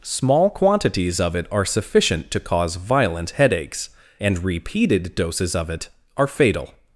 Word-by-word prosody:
Small 145 +9 +3
quantities 195 - +1
of 85 -2 -1
it 85 -1 -3
are 100 -1 +1
sufficient 110 - +1
to - - -1
cause 85 0 -2
violent 90 -5 0
headaches, - - +1 0.3
and 100 -3 -1
repeated 90 - -1
doses 85 +2 -2
of 80 -1 -3
it 80 - -8 0.3
are - - +3
fatal. - - +1
95 Hz, 145 wpm, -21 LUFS, 85-135 Hz, 0.3 s, Small